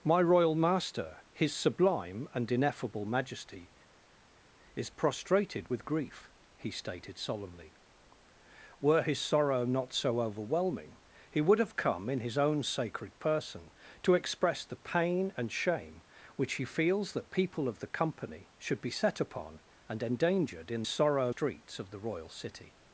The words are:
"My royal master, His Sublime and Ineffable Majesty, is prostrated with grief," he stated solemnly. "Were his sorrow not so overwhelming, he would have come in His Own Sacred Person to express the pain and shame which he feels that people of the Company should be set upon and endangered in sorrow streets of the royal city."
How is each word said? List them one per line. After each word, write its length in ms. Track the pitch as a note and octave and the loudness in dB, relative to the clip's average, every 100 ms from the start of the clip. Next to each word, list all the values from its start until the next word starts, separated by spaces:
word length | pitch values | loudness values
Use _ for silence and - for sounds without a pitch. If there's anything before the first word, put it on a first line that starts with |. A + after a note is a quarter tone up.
"My 160 | D#3 F3 | 4 4
royal 360 | E3+ F3+ E3+ | 8 8 6
master, 680 | D#3+ E3 F#3 - - D#2+ - - | 4 4 2 0 -6 -6 -12 -20
His 260 | - D3 | -2 -2
Sublime 720 | - D3 B2 F#3+ D3+ F2+ G2 D3 | 2 0 4 4 4 -4 -8 -6
and 180 | B2+ A2+ | -4 0
Ineffable 540 | B2 C#3+ - A#2+ G#2+ | 2 2 0 -6 -6
Majesty, 680 | G#2 B2+ C3 A#2+ - F#2+ F2 - - - _ _ _ - - - - | -2 -2 -2 -10 -12 -16 -18 -20 -20 -20 _ _ _ -20 -20 -20 -12
is 160 | - B2 | -8 -8
prostrated 840 | - D3+ - - F#3+ G3 - F2+ | 0 0 0 0 2 2 -6 -4
with 160 | A#2+ - | -6 -2
grief," 460 | D#3 C3+ - - - - - | -4 -4 -12 -20 -20 -20 -10
he 140 | A2 | -8
stated 440 | - - F2+ - F#2 | -8 -8 -10 -12 -10
solemnly. 580 | - A2 F#2+ F2 E2 _ _ - - - - - - - - - | -6 -6 -6 -12 -20 _ _ -20 -20 -20 -20 -20 -20 -20 -20 0
"Were 240 | C#3+ D#3+ | 4 4
his 160 | C#3+ C#3 | 2 -2
sorrow 460 | - D3+ D3 B2+ B2 | 0 2 4 2 2
not 280 | C3 B2+ | 0 -2
so 260 | - C#3 A#2+ | -2 0 0
overwhelming, 800 | A2+ G#2 G#2+ D#3+ F#3 A2+ D2 - - - - | -2 -4 -2 0 0 -2 -10 -20 -20 -20 -4
he 100 | D#3 | 0
would 200 | D3+ G#3+ | 4 4
have 160 | G#3+ - | 4 0
come 340 | C#3+ F2+ G#2 | 0 0 -2
in 120 | C3+ | -2
His 160 | A#2 A#2+ | -2 2
Own 260 | D3 D3+ | 2 2
Sacred 560 | B2+ - A#2 - G2+ - | -2 -2 -4 -6 -10 -4
Person 500 | D#3 D#3 - F2 D#2+ - - - | 0 0 -4 -14 -16 -20 -20 -2
to 140 | - F3+ | 4 4
express 500 | - - F3 - - | 2 0 2 0 -8
the 160 | - | -12
pain 500 | - F3 E3+ F3+ F#3+ - | 0 2 2 2 -2 -2
and 160 | A#2 | -4
shame 500 | - - D#3+ D#2+ D#2+ - - - - | -2 -2 -2 -6 -18 -20 -20 -14 -4
which 180 | C3 | -4
he 100 | - | -2
feels 500 | B2+ - E3 G3 F#3+ | -4 0 2 2 -2
that 160 | - - | -6 -2
people 380 | - F#3 - C3 | 0 0 0 -4
of 100 | G#2+ | -4
the 160 | - | -10
Company 560 | - D#3+ - - - - - | -2 -2 -2 -10 -12 -18 -14
should 240 | - C#3+ | -6 -4
be 80 | B2+ | -4
set 300 | - G#3+ - | 0 0 0
upon 420 | D#3+ - D#2 D#2 - - - | -4 -4 -12 -16 -20 -20 -10
and 140 | A2+ | -6
endangered 720 | A#2 B2 E3 G3 D3 E2 E2+ | -2 2 2 2 0 -4 -8
in 100 | A#2 A2 | -6 -4
sorrow 460 | - D3+ C#3 B2 | 2 2 4 0
streets 500 | A#2+ D3 F#2 - - | 0 -4 -4 -14 -12
of 120 | G2 | -10
the 80 | G2+ | -8
royal 300 | A2 F#2 D#2+ | -8 -8 -10
city." 460 | - G#2+ - - - - | -12 -12 -12 -20 -20 -20